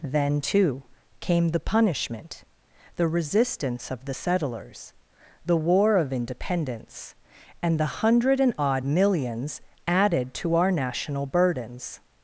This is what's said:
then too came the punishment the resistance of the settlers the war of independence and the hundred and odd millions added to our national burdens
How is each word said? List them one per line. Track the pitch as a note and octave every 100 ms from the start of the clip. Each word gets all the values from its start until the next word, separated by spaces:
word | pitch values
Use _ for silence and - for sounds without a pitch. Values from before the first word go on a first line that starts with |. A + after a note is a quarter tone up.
then | C3+ D3 C#3+ D3
too | - G3 F3+ C3 - - _ -
came | - E3+ E3+
the | D#3+
punishment | - A3 A3 C#3+ - A3+ D#3+ - - _ _ _ - -
the | E3
resistance | E3+ D3+ G3+ A#3+ - C#3 A#2+ -
of | B2
the | C3+
settlers | C3 - F3+ C#3+ A2+ A#2+ A#2 - _ _ _ - _
the | - E3+
war | D#3+ F#3 G#3+ G#3
of | C#3+
independence | B2+ A#2+ B2 - F3 C#3 A#2 - - - - _ - - -
and | E3+ D#3+
the | D3+
hundred | - A3 A#3+ B3 C4+
and | C4 F#3+
odd | C#3 C3+
millions | C3 D#3+ G3+ F3+ B2 A2+ D3 - - _ -
added | F3+ G3+ D#3+ B2+
to | - E3+
our | E3 F#3
national | F3+ B2+ - - C#3+ C3+
burdens | F3 F3+ C#3 A#2 B2 - - _ _